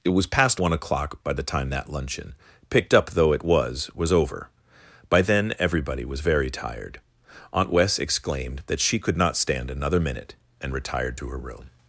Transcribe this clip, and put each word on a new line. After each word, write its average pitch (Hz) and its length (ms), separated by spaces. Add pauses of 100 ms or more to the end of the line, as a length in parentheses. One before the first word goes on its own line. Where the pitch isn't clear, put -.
It 87 60
was 92 160
past 131 380
one 87 140
o'clock 71 500
by 71 100
the 69 100
time 67 280
that 67 200
luncheon, - 440 (340)
"picked - 240
up" 110 180
though 80 220
it 69 100
was, 65 520
was 85 180
over. 76 380 (580)
By 92 140
then 104 360
everybody 69 460
was 67 160
very 73 300
tired. 55 500 (500)
Aunt 92 200
Wess' 87 280
exclaimed 67 680
that - 140
she - 180
could 85 180
not 85 220
stand 65 320
another 73 300
minute, 67 340 (260)
and 67 120
retired 64 440
to 64 120
her 62 80
room. 62 320 (200)